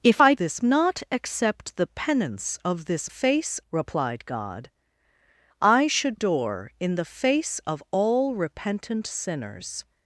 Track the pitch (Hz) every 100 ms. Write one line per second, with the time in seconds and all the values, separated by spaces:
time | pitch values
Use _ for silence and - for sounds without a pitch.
0 | 240 - 277 285 170 - 240 277 349 -
1 | - 240 - - 220 - - - 175 -
2 | - 285 156 101 - - 180 175 156 165
3 | - - 262 294 - - _ 165 - 165
4 | 127 120 - 120 104 92 127 _ _ _
5 | _ _ _ _ _ _ 208 240 294 -
6 | 277 220 208 151 113 95 98 _ 180 175
7 | 170 - 262 285 320 - - 156 - 190
8 | 214 240 269 226 160 - 208 202 - 220
9 | 214 - - 156 104 101 - - - _